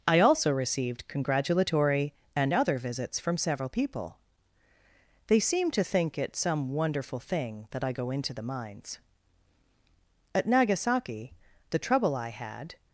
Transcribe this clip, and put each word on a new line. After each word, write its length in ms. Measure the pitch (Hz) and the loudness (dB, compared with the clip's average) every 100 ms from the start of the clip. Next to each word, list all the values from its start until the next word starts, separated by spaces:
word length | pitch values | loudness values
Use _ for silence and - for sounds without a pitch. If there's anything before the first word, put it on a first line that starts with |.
| - | 4
I 120 | 165 | 6
also 320 | 220 311 156 | 6 6 2
received 560 | 135 127 - 123 120 - | 0 -2 -2 -4 -4 -6
congratulatory 1040 | 143 135 135 139 175 185 156 147 143 147 _ _ | -4 0 0 2 2 4 4 4 2 0 _ _
and 180 | - 139 | 0 2
other 240 | 180 277 131 | 2 2 0
visits 420 | 123 120 123 - | -4 -6 -6 -4
from 180 | - 170 | -2 -2
several 320 | 170 139 131 | 0 -2 -2
people. 480 | - 277 120 85 - _ _ _ _ _ _ _ _ _ _ - | -2 -2 -4 -8 -12 _ _ _ _ _ _ _ _ _ _ 2
They 120 | 220 | 2
seem 320 | - 359 349 | 4 0 0
to 120 | 220 | 0
think 340 | 185 190 165 - | 0 2 0 -2
it 180 | 135 | -6
some 360 | - 180 156 131 | -2 -2 0 -2
wonderful 500 | 143 160 143 127 123 | -2 0 -2 -4 -8
thing 460 | - 175 123 107 107 | -4 -4 -4 -8 -8
that 120 | 131 | -4
I 80 | 135 | -4
go 180 | 123 123 | -2 -2
into 240 | 135 135 | -2 -4
the 80 | 123 | -6
mines 560 | 113 131 110 101 - - _ _ _ _ _ _ _ _ _ _ _ _ _ | -6 -6 -8 -12 -14 -16 _ _ _ _ _ _ _ _ _ _ _ _ _
At 120 | 196 196 | -2 2
Nagasaki, 880 | 247 233 190 240 247 - 110 117 - - _ _ | 4 4 2 0 -2 -2 -10 -12 -18 -20 _ _
the 80 | 165 | -4
trouble 380 | - 262 208 135 | 2 2 2 0
I 140 | 117 | -4
had 460 | 113 113 110 156 - _ | -8 -10 -10 -12 -14 _